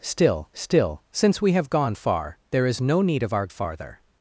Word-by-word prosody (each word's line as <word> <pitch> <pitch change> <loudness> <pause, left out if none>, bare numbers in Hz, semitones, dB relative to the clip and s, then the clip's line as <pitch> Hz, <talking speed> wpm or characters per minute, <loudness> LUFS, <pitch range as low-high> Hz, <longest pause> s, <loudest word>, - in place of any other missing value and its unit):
"Still - - +1
still, - - +1
since 210 -2 +2
we 195 -3 +4
have 180 -6 +1
gone 140 -8 0
far" 100 - -3
"There 130 -1 +2
is 125 -3 -1
no 145 +8 +2
need 160 -10 +1
of 115 - -3
our 100 -1 -1
farther." 90 - -9
140 Hz, 200 wpm, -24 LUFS, 120-180 Hz, -, we